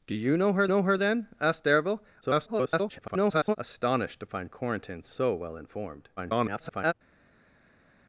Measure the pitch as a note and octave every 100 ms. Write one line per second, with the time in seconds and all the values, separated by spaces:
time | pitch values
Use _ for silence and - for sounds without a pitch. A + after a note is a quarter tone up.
0 | - G#2+ A#2+ E3 G3+ F#3+ G3 G3 F#3 F#3+
1 | G3+ A#3 G#3+ - D3+ D#3+ D3 D3 E3 G#3+
2 | - _ - D3+ - A3+ B3+ E3 G#3 -
3 | - F#3 G#3 D#3+ D3+ G#3+ - - B2 B2+
4 | F#2+ - G#2+ G2 F2 - B2 G#2+ - F2
5 | - - C3 F2+ E2+ E2 D2 G#2 G2+ D2
6 | - - F2+ A2+ A2 G2+ - G2+ F#2+ -
7 | _ _ _ _ _ _ _ _ _ _